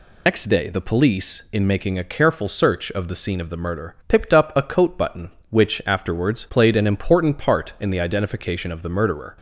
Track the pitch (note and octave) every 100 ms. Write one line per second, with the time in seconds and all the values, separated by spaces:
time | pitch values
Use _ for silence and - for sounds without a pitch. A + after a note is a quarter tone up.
0 | _ - - - - E2+ - F#2 - A2+
1 | C#3+ F#2 - - - G#2+ G2 G2 G2+ F#2
2 | F2+ - D#3 D#3 G#2 - D3+ F2+ - G2
3 | F2+ F2+ - F#2+ E2 E2+ E2+ D#2+ E2 -
4 | - A3 - D#3 D#3 C#3 - - F3 -
5 | E2 F2+ E2+ - _ A2 G#2 - - G2
6 | - E2+ F#2 A#2 - B2+ A2+ A2 G#2 G2+
7 | - E3+ D#3+ C#3+ - F#2 - - G2+ F#2
8 | F2 G2+ G#2 G2 - F2 F2+ E2 E2+ F2+
9 | G#2+ D2 B1+ -